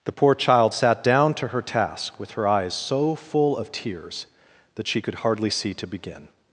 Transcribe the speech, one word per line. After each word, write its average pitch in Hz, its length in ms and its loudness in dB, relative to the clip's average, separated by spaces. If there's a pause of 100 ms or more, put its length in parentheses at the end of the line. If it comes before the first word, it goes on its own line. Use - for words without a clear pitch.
The - 60 -2
poor 139 260 4
child 120 400 4
sat 117 300 2
down 143 320 4
to 135 140 -6
her 120 140 -4
task - 580 -4
with 104 120 -12
her 107 140 -2
eyes 98 280 2
so 147 420 -2
full 147 420 0
of 110 140 -8
tears 85 560 -10 (480)
that - 140 -6
she - 120 -2
could 104 160 -6
hardly 110 340 0
see 98 240 -4
to - 120 -8
begin. 90 420 -12 (240)